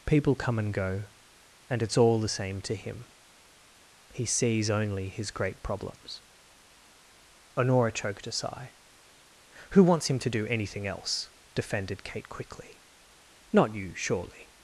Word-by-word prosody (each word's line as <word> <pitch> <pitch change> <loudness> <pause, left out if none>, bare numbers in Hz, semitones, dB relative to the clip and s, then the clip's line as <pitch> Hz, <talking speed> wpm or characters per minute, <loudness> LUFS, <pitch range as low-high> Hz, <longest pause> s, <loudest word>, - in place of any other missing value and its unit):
People 145 -3 +4
come 120 -2 -1
and 105 -1 -2
go 95 +1 -3 0.7
and 120 - 0
it's 110 -2 0
all 115 -2 +7
the 110 - -1
same 95 -1 -3
to - - -3
him. - - -10 1.1
He 125 - -5
sees 110 -2 +3
only 100 -2 -1
his 100 +2 -6
great 95 -1 -4
problems." - - -8 1.3
Honora 125 -3 +4
choked 100 -3 -5
a - - -9
sigh. - - -5 1.0
"Who 195 +1 +11
wants 175 -4 +5
him 135 - +2
to 130 - -1
do 110 -3 -1
anything 100 -3 -2
else!" 95 - -2 0.2
defended 95 -2 -4
Kate - - -10
quickly. - - -14 0.7
"Not 110 - +5
you, 95 -5 -8
surely! - - -4
110 Hz, 140 wpm, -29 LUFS, 100-125 Hz, 1.3 s, Who